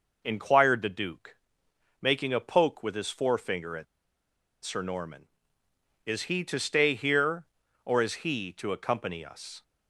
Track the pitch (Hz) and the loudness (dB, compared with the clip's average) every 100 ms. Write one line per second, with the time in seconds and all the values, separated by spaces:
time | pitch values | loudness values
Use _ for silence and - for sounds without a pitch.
0 | _ _ 123 107 - 139 135 120 104 95 | _ _ -6 -6 6 8 8 4 0 -4
1 | 98 - - _ _ _ _ _ _ _ | -6 -6 -20 _ _ _ _ _ _ _
2 | 131 139 135 123 - 180 160 - 110 104 | 0 0 0 -2 4 4 4 0 -6 -4
3 | 98 - 131 117 - 92 82 82 78 _ | -6 -2 0 0 -2 -6 -4 -10 -12 _
4 | _ _ _ _ _ _ - 104 92 92 | _ _ _ _ _ _ -8 -6 -4 -6
5 | 82 69 71 _ _ _ _ _ _ _ | -8 -14 _ _ _ _ _ _ _ _
6 | - 110 - 180 175 139 - 151 147 123 | -8 -6 -4 -6 -4 -4 0 4 4 2
7 | 139 143 147 170 - _ _ _ - 123 | 2 2 2 -2 -12 _ _ _ 0 2
8 | 113 - 165 131 95 - 107 92 - 117 | 2 -2 -4 -4 -6 -8 -6 -4 -2 -2
9 | 95 85 73 - - - _ _ | -4 -8 -12 -16 -16 -18 _ _